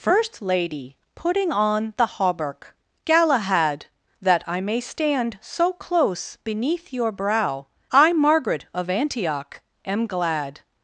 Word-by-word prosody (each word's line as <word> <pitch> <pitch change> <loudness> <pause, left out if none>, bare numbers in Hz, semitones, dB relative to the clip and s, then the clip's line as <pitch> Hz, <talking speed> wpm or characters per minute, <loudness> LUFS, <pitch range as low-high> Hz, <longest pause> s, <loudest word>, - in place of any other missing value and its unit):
FIRST 440 - +2
LADY, 170 -9 -3 0.2
putting 355 +1 0
on 215 -2 +1
the 235 -1 +1
hauberk. 175 -8 -2 0.3
Galahad, 200 - +3 0.3
That 185 -3 +3
I 175 +1 -2
may 210 +5 -2
stand 250 - -2
so 345 +9 0
close 335 - -1
beneath 270 - -3
your 235 -3 -1
brow, 195 -9 -1 0.2
I, 300 +6 +8
Margaret 300 - +2
of 180 0 -4
Antioch, 180 - -2 0.2
am 215 +4 -2
glad. 160 -7 -3
215 Hz, 120 wpm, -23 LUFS, 175-295 Hz, 0.3 s, I